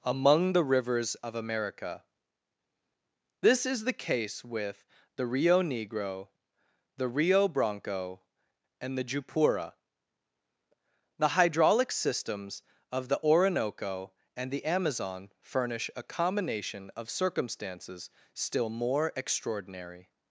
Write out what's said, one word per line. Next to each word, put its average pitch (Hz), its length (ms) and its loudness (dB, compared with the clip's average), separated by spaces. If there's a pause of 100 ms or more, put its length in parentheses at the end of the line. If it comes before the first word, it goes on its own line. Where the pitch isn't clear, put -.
Among 143 500 6
the 180 100 6
rivers 123 520 2
of 113 200 -10
America 104 680 -4 (1400)
this 247 260 6
is 247 160 -2
the 240 100 -2
case 117 500 -4
with 107 400 -6 (320)
the 127 120 -2
Rio 165 340 4
Negro, 104 680 -4 (680)
the 127 100 -2
Rio 175 400 4
Branco, 104 760 -2 (560)
and 131 180 -4
the 131 60 -2
Jupura.) 127 720 0 (1500)
The 151 180 2
hydraulic 175 540 4
systems 104 720 -4 (280)
of 127 180 -6
the - 120 0
Orinoco 117 920 0 (220)
and 127 140 -6
the 135 160 -4
Amazon 117 760 -2
furnish 120 560 -2
a 127 60 -6
combination 131 920 -4
of 117 160 -10
circumstances 101 1000 -6 (240)
still 120 360 -2
more 123 460 -2
extraordinary. 92 960 -6 (220)